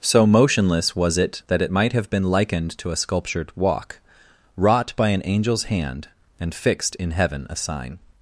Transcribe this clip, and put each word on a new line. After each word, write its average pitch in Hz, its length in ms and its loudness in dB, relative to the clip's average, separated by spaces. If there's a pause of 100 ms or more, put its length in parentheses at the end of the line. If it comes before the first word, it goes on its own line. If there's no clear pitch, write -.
So 113 220 4
motionless 104 680 4
was 87 240 2
it - 280 -2
that 87 140 0
it 90 100 -2
might 101 220 2
have 113 180 -2
been 98 140 0
likened 92 540 0
to 90 120 -8
a 82 60 -4
sculptured - 600 -4
walk, - 440 -2 (560)
wrought 107 400 2
by 107 140 2
an 95 140 0
angel's 107 400 0
hand, 73 440 -4 (320)
and 85 160 -4
fixed - 400 -2
in 87 180 -6
heaven 78 380 -2
a 80 60 -8
sign. 71 420 -8 (240)